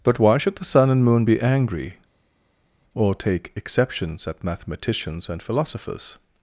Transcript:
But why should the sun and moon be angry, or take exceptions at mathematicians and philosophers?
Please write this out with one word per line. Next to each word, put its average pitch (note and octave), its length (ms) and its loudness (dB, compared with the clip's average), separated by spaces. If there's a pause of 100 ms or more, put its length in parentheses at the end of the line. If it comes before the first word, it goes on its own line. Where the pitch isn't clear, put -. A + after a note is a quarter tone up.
But A#2+ 140 2
why A2 200 6
should F#3+ 180 -2
the F3+ 100 -12
sun C3+ 240 4
and C3 160 4
moon A#2 200 4
be A2 180 2
angry, A#2+ 560 -2 (960)
or G#2 180 0
take F#2 440 -4
exceptions F2+ 720 -4
at - 160 -12
mathematicians E2+ 840 -8
and E2+ 140 -10
philosophers? - 760 -6 (240)